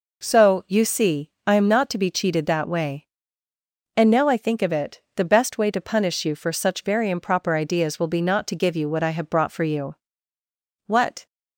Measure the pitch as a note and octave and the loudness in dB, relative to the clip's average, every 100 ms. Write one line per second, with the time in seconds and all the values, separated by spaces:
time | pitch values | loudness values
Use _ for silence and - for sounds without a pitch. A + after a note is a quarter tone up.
0 | _ _ - A#3 G#3 F#3+ - G3 A3+ - | _ _ 2 6 6 4 0 0 0 2
1 | G#3 D3 D3+ _ - G#3 G3+ A3 C#4 G#3 | 0 0 -6 _ 0 2 4 2 0 -2
2 | F#3 - F#3+ E3 D3+ D#3 - E3+ D3+ C#3 | -4 -2 -2 -2 -2 -2 -2 -4 -4 -8
3 | _ _ _ _ _ _ _ _ _ - | _ _ _ _ _ _ _ _ _ 2
4 | A3 A#3 D4 A#3+ - A3+ F#3 D#3 C#3+ - | 4 4 2 0 -2 -2 -2 -2 -4 -10
5 | _ - F3 G#3+ B3 - G#3+ G3 - A3 | _ -4 2 2 2 -2 -2 -2 -4 -2
6 | F#3+ - D#3+ D3 E3+ D#3+ F#3+ F3+ - G#3+ | -2 -2 -4 -4 -6 -2 -4 -2 -4 -2
7 | G#3+ F3+ - F#3 - D#3 D#3 F3 D#3 - | -2 -4 -2 -2 0 -2 -2 -2 -2 -2
8 | E3 E3+ F3 G3+ - D#3+ F3+ E3 D3 D#3 | -4 -2 0 -2 -4 -2 -2 -2 -4 -2
9 | D#3+ D#3+ D#3 E3 D#3 - D#3+ D3+ C#3 - | -2 -4 -2 -2 -2 -2 -4 -4 -6 -14
10 | _ _ _ _ _ _ _ _ - A3+ | _ _ _ _ _ _ _ _ -2 0
11 | A#3+ - - _ _ | 0 -6 -20 _ _